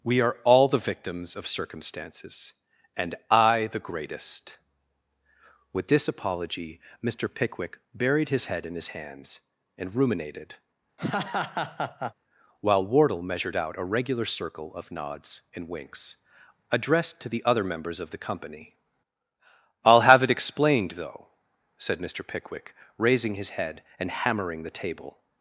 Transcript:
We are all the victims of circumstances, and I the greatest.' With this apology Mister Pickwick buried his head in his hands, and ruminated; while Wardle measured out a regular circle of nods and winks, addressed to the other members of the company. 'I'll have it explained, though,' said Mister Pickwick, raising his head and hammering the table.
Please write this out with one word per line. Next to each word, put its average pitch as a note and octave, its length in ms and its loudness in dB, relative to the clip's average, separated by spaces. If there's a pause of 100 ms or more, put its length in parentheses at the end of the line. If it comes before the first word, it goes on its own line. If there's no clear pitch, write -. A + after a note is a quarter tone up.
We B2 160 2
are A#2+ 240 2
all C3 240 10
the C3+ 120 2
victims F2+ 560 -6
of G2 100 -10
circumstances, - 1080 -8 (440)
and F2 160 -4 (160)
I A2+ 380 6
the G#2+ 120 -6
greatest.' - 800 -8 (1160)
With F#2 160 -4
this D3 180 4
apology F2 720 -6 (240)
Mister A#2 240 -2
Pickwick - 500 -4 (160)
buried C3+ 360 0
his C3+ 160 2
head E2+ 200 -6
in E2 80 -8
his E2+ 160 -6 (100)
hands, C#2 420 -14 (360)
and F#2 180 -8
ruminated; E2 600 -2 (2000)
while G2+ 220 4
Wardle A2 380 2
measured F#2 340 -4
out F2 220 -4
a F#2+ 60 -6
regular A#2 420 -2
circle D#2+ 480 -8
of F2 180 -12
nods D2 520 -10 (120)
and E2+ 140 -10
winks, - 460 -10 (560)
addressed C#3+ 500 0
to A#2+ 80 -10
the A2+ 160 -6
other A#2 180 4
members E2+ 360 -6
of E2+ 100 -8
the - 160 -14
company. D#2 500 -10 (1120)
'I'll A#2 240 10
have B2+ 140 12
it B2 80 0
explained, B2+ 640 2
though,' E2+ 340 -12 (500)
said - 240 -4
Mister - 220 -8
Pickwick, - 500 -12 (240)
raising A2+ 380 2
his G2+ 160 -6
head D#2 320 -6 (160)
and F#2 100 -4
hammering F#2 540 -2
the D#2+ 160 -10
table. D#2+ 400 -8 (220)